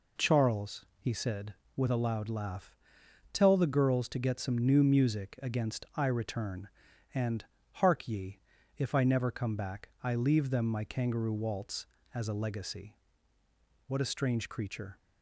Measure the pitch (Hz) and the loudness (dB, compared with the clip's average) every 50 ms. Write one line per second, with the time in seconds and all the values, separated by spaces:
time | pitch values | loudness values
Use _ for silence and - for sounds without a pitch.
0 | _ _ _ - - - 165 147 135 123 113 101 101 104 - - - _ _ _ | _ _ _ -6 2 4 6 6 6 6 4 0 -4 -6 -10 -14 -16 _ _ _
1 | _ 131 110 - - 123 107 101 101 104 - _ _ _ _ - 131 123 127 117 | _ -4 -4 -2 -4 -4 -4 -4 -8 -10 -12 _ _ _ _ -2 0 2 2 0
2 | 120 117 113 107 107 110 113 110 104 98 92 92 - - _ _ _ _ _ _ | 0 0 -2 -2 -4 -4 -4 -4 -4 -4 -6 -8 -10 -14 _ _ _ _ _ _
3 | - - - _ _ - - - 196 196 196 185 180 147 127 143 139 131 127 123 | -20 -20 -20 _ _ -12 2 6 6 6 8 6 4 2 4 2 4 4 2 0
4 | 123 - - 127 123 131 127 - - - 123 117 120 131 139 143 147 139 139 139 | -2 -4 -6 -2 -2 -2 -2 -2 -2 -2 0 2 4 4 6 6 6 6 6 6
5 | 131 120 107 104 98 - - - - 127 113 120 113 110 - - - _ _ 156 | 4 4 0 -4 -8 -10 -12 -10 -8 -4 -2 -2 -2 -2 -4 -8 -14 _ _ -2
6 | 143 131 123 120 110 - - 120 110 101 92 92 98 - _ _ _ - _ _ | -2 0 0 -2 -4 -4 -4 -4 -4 -4 -6 -8 -10 -14 _ _ _ -20 _ _
7 | _ _ - 135 123 117 117 110 - _ _ _ _ _ _ - - 185 165 - | _ _ -4 -2 -2 -2 -2 -4 -6 _ _ _ _ _ _ 2 4 4 4 2
8 | - - 110 98 95 92 98 _ _ _ _ _ _ _ _ - 139 - - 139 | -2 -6 -6 -6 -6 -10 -12 _ _ _ _ _ _ _ _ -6 -4 0 2 4
9 | 127 131 131 131 123 123 - - 120 113 107 101 101 95 95 104 - _ _ _ | 4 4 4 4 2 -2 -2 -2 -4 -2 -2 -4 -4 -6 -8 -10 -14 _ _ _
10 | - 123 120 120 120 139 156 156 143 131 131 123 117 113 110 110 110 _ - 131 | -4 -2 -2 0 2 2 2 2 2 0 -2 0 0 0 -2 -2 -4 _ -4 -2
11 | 123 123 117 117 113 110 110 107 110 110 104 95 104 - - - - _ _ _ | -2 0 0 -2 -2 -2 -2 -2 -2 -4 -4 -6 -8 -10 -12 -12 -12 _ _ _
12 | _ _ - 120 110 107 107 104 110 110 104 107 90 - - 90 95 104 _ _ | _ _ -8 -6 -6 -4 -4 -4 -4 -4 -6 -6 -8 -10 -10 -12 -14 -16 _ _
13 | _ _ _ _ _ _ _ _ _ _ _ _ _ _ _ _ _ - 135 135 | _ _ _ _ _ _ _ _ _ _ _ _ _ _ _ _ _ -6 -4 -2
14 | 135 - - - 139 127 120 117 - - - - 107 95 - - 101 98 98 _ | -2 -4 -2 -2 0 0 0 0 -2 -4 -6 -8 -6 -6 -8 -10 -12 -12 -14 _
15 | _ _ _ _ | _ _ _ _